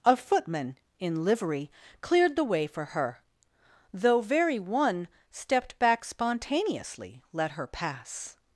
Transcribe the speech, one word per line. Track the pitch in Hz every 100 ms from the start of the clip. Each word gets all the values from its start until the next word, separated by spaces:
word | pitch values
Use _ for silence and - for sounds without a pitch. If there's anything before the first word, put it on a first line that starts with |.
A | 240 254
footman | - 392 - 160 127 131 _ _
in | 180 160
livery | 170 226 175 143 147 - - -
cleared | - 349 349
the | 294
way | 269 170 151
for | -
her, | 147 165 127 117 _ _ _ _ _ _ _
though | 190 240 240
very | 214 302 339 240
one | 185 240 285 175 175 _ _
stepped | - - 254 - -
back | 233 233
spontaneously | - - 233 240 - 294 415 151 - - 95 123 _
let | 160 156
her | 147 131
pass. | - 165 135 - - - - _